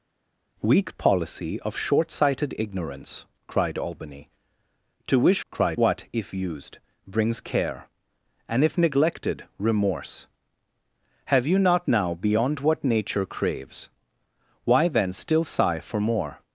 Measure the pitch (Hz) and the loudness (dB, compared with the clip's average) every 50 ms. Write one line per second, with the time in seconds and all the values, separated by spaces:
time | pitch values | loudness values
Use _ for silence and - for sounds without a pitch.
0 | _ _ _ _ _ _ _ _ _ _ _ _ - 107 131 196 190 - - - | _ _ _ _ _ _ _ _ _ _ _ _ 2 4 4 4 2 0 -12 0
1 | - 135 101 90 82 - - - 85 80 95 110 - 107 - - - - 143 147 | 2 2 4 4 0 -4 -6 -8 -6 -6 -6 -6 -6 -6 -6 -6 -2 2 2 2
2 | 165 - - - 156 143 135 - 151 135 - - 110 104 98 95 85 73 67 69 | 2 0 0 2 2 2 2 0 -4 -4 -4 -6 -6 -4 -4 -6 -6 -6 -8 -10
3 | 67 - - - - _ _ _ _ - - 104 90 82 78 78 76 85 85 - | -12 -12 -14 -14 -16 _ _ _ _ -2 0 0 0 0 -2 -4 -6 -6 -6 -8
4 | 80 73 71 69 71 _ _ _ _ _ _ _ _ _ _ _ _ _ _ _ | -10 -12 -12 -14 -18 _ _ _ _ _ _ _ _ _ _ _ _ _ _ _
5 | _ - 135 127 123 170 196 - - _ - - 101 87 - 113 117 104 90 - | _ 2 2 4 6 4 4 2 -2 _ -2 0 0 0 2 2 2 2 2 0
6 | - _ - 117 101 - - 95 92 90 80 71 - - - - _ _ _ _ | -6 _ -6 -6 -4 -4 -6 -4 -4 -4 -4 -6 -10 -14 -18 -20 _ _ _ _
7 | _ 101 95 110 107 113 113 - _ - - 104 87 80 67 65 - _ _ _ | _ -4 -2 0 0 0 -2 -4 _ -2 -2 0 0 -2 -6 -8 -14 _ _ _
8 | _ _ _ _ _ _ _ _ _ - 113 123 143 151 - - 170 160 127 135 | _ _ _ _ _ _ _ _ _ -4 0 0 0 2 2 2 0 2 4 2
9 | 151 170 - - - 101 82 71 - _ _ - 101 113 110 104 101 101 85 69 | 2 2 0 -2 -4 -4 -4 -4 -10 _ _ -2 0 0 2 2 2 0 -2 -4
10 | - - - - - _ _ _ _ _ _ _ _ _ _ _ _ _ _ _ | -6 -10 -10 -12 -12 _ _ _ _ _ _ _ _ _ _ _ _ _ _ _
11 | _ _ _ _ _ - 143 131 123 147 180 196 190 185 175 175 _ - 123 107 | _ _ _ _ _ 0 0 2 2 2 2 4 4 4 2 2 _ 2 2 2
12 | 92 87 85 85 101 104 104 110 120 135 151 143 135 151 156 - - 131 117 110 | 2 0 -4 -2 0 0 2 2 2 0 -2 0 2 0 0 2 0 0 0 0
13 | 104 - - 104 95 - - - 101 92 78 67 67 - - - - - _ _ | 0 -2 -2 -2 -2 -4 -4 -2 -2 -2 -2 -4 -8 -12 -12 -14 -14 -14 _ _
14 | _ _ _ _ _ _ _ _ _ _ _ _ _ 117 120 135 160 175 143 117 | _ _ _ _ _ _ _ _ _ _ _ _ _ 2 4 4 4 2 2 2
15 | 98 92 92 - - - 156 160 165 - - - 107 90 82 80 - - - 104 | 0 0 -2 -6 -2 2 2 2 2 0 0 2 2 2 0 -4 -6 -4 -4 -2
16 | 104 113 117 104 80 73 71 - _ _ | 0 0 0 -2 -2 -4 -8 -14 _ _